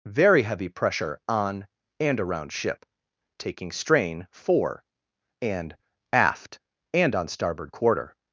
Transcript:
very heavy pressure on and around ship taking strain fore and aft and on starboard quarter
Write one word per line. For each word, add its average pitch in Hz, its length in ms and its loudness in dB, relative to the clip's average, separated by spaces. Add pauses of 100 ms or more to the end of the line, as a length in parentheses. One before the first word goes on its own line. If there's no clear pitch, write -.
very 147 380 6
heavy 101 260 -4
pressure 90 600 -4
on 101 400 -2 (320)
and 143 200 0
around 85 320 -4
ship - 360 -6 (500)
taking 90 340 -8
strain 95 600 0
fore 110 520 -2 (600)
and 90 340 -6 (340)
aft 104 460 2 (340)
and 165 220 2
on 90 140 -2
starboard 82 440 -4
quarter 107 460 0 (180)